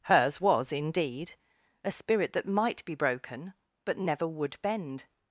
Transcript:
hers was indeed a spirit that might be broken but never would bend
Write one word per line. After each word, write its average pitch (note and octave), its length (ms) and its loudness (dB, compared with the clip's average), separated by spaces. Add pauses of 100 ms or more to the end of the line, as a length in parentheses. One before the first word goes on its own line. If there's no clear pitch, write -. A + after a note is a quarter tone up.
hers D3 360 4
was D3+ 320 4
indeed D3+ 640 -2 (480)
a - 80 -2
spirit G#3 420 0
that - 140 -2
might G#3 380 0
be D#3+ 100 -6
broken C3+ 580 -4 (320)
but - 140 -2
never E3 280 0
would D3+ 360 -4
bend F3 420 -4 (240)